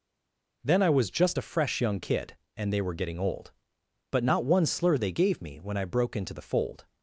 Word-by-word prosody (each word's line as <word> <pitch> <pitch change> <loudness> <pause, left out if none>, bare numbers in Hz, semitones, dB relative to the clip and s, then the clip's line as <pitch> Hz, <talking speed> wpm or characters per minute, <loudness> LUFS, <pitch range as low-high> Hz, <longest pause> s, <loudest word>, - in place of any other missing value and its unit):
Then 180 +10 +4
I 180 - +5
was 130 - +4
just 180 - +2
a - - +1
fresh 155 -6 -1
young 105 -6 0
kid, - - -3 0.2
and 105 -1 -2
they 100 - +1
were 90 -3 -3
getting 85 -1 -4
old, 95 -1 -3 0.6
But 130 - +1
not 125 0 +2
one 170 +3 +4
slur 175 -2 +3
they 105 -6 -1
gave 185 - +1
me 75 -3 -11
when 100 +2 -5
I 100 - -1
broke 120 +5 -1
into 95 -3 -4
the - - -11
fold. - - -3
120 Hz, 220 wpm, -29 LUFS, 95-160 Hz, 0.6 s, I